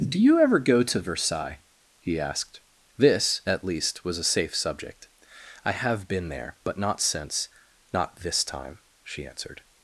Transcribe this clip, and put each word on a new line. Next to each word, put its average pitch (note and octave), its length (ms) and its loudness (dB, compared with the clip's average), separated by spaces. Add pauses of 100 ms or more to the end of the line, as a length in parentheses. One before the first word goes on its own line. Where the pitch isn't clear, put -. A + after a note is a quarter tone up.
"Do D3+ 100 0
you C#4+ 220 8
ever C4 180 6
go B2+ 240 6
to A#2+ 180 0
Versailles?" D#2+ 600 -4 (400)
he E2 200 -2
asked. - 420 -6 (360)
This, A#2 480 4
at F#2+ 180 0
least, F2 400 -4
was F2 140 -4
a E2+ 60 -6
safe - 320 -2
subject. - 540 -6 (540)
"I G2 100 -2
have G#2+ 360 -4
been F2+ 220 -4
there - 340 -10
but F#2 140 -4
not G2+ 240 -2
since - 480 -4 (420)
not - 280 -4
this E2 260 -2
time," C2+ 340 -12 (240)
she - 220 -12
answered. - 360 -14 (220)